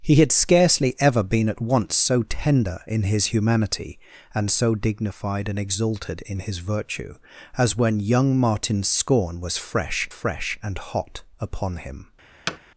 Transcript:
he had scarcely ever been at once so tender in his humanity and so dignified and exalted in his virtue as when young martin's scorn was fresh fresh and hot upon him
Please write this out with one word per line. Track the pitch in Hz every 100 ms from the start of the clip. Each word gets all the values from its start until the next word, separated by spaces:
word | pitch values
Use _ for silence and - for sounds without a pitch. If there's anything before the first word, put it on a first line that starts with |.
he | -
had | 151 151
scarcely | - - 175 180 - 131 -
ever | 143 120
been | 98 113 110
at | -
once | 113 127 98
so | - - 123
tender | 113 - 151 139 95 87 -
in | 110
his | 98 107 -
humanity | 113 107 117 104 - 76 - - - -
and | 107 101
so | - 117
dignified | 110 113 104 107 - 101 101 101
and | 101
exalted | 98 95 113 110 - 82
in | - 98
his | 98 90
virtue | 90 107 - - - - - - - -
as | 123 107
when | 117 107
young | 101 123 135 131
martin's | 120 104 - 104 98
scorn | - - 131 87 85
was | 87 -
fresh | - 113 82 - -
fresh | - 113 82 - -
and | 90 87
hot | - 101 - - - -
upon | 107 - 98 85
him | - 67 - _ - - - - -